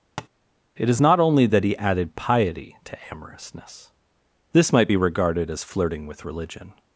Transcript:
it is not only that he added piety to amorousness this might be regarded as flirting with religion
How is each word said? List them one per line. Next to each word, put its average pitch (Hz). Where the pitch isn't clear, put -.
it 113
is 123
not 160
only 151
that 101
he 101
added 92
piety 110
to -
amorousness -
this 165
might 113
be 104
regarded 85
as 78
flirting 80
with 73
religion 82